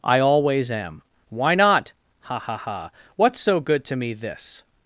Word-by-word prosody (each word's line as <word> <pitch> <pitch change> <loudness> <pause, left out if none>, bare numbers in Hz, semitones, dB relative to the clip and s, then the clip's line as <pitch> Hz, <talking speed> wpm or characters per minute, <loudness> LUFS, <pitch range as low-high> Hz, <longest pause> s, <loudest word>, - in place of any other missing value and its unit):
'I 125 +1 +4
always 135 -2 +2
am. 90 -9 -7 0.3
Why 130 +9 +1
not? 200 +1 +5 0.3
Ha - - -7
ha - - -7
ha! - - -9 0.3
What's 245 +1 +3
so 200 -7 +2
good 150 -2 -1
to 135 - -4
me 120 -2 -4
this? 110 0 -10
135 Hz, 175 wpm, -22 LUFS, 120-165 Hz, 0.3 s, not